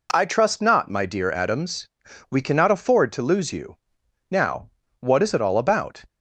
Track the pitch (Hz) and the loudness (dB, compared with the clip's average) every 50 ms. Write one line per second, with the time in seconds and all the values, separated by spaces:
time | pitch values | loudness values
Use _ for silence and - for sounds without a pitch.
0 | _ - - 165 202 170 - - 220 214 - - 208 226 226 151 - - 98 101 | _ 0 0 0 0 0 2 2 2 2 0 0 2 2 2 2 0 -2 -4 -4
1 | 98 92 101 98 92 92 76 87 90 95 110 135 175 170 - - - _ _ _ | -4 -2 -4 -2 -2 -2 -2 -2 -2 -2 -2 -4 -4 -8 -8 -12 -14 _ _ _
2 | _ - - - - _ 127 135 131 - 143 151 170 202 208 175 - - 254 220 | _ -20 -20 -20 -14 _ -4 -4 -2 0 2 2 4 4 2 0 2 2 4 4
3 | 151 113 - - 120 135 180 202 170 - - 80 62 - - _ _ _ _ _ | 2 0 -2 -4 -2 0 0 0 -2 -6 -8 -10 -10 -12 -18 _ _ _ _ _
4 | _ _ _ _ _ _ 180 190 143 82 65 - - - _ _ _ _ _ _ | _ _ _ _ _ _ -2 0 0 0 -2 -8 -12 -18 _ _ _ _ _ _
5 | - 127 131 143 202 214 - 143 110 95 92 110 123 185 214 185 71 65 - - | 0 2 2 2 2 0 0 -2 0 0 0 0 2 0 0 0 -2 -8 -14 -20
6 | - _ _ _ | -20 _ _ _